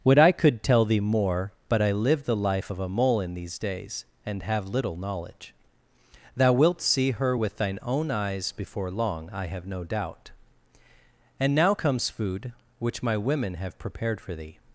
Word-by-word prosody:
Would 135 +1 +7
I 160 +4 +11
could 150 -10 +3
tell 120 -4 +6
thee 110 -1 +2
more, 100 -2 0 0.2
but 115 - +3
I 105 -1 +3
live 135 +9 +1
the 120 - +1
life 100 -2 -1
of 95 -2 -6
a 95 - -3
mole 120 +4 +2
in 90 -3 -5
these 85 -1 -8
days, 95 -4 -6 0.2
and 100 -3 -5
have 105 0 -2
little 120 -6 -2
knowledge. 95 -1 -8 0.8
Thou 130 -1 +6
wilt 160 +7 +4
see 135 -1 +4
her 130 +1 0
with 110 -4 -2
thine 95 -2 -2
own 140 +4 -1
eyes 100 -4 -2
before 95 -2 -6
long, 95 -7 -3
I 95 -2 -4
have 90 +1 -8
no 95 -2 -6
doubt. 95 -1 -6 1.1
And 140 +1 +3
now 180 +6 +6
comes 145 - 0
food 105 +3 -5 0.3
which 120 +1 -3
my 115 -3 +1
women 120 -2 -1
have 90 +1 -8
prepared 115 -2 -4
for 90 - -9
thee. 80 0 -13
105 Hz, 185 wpm, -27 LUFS, 95-125 Hz, 1.1 s, I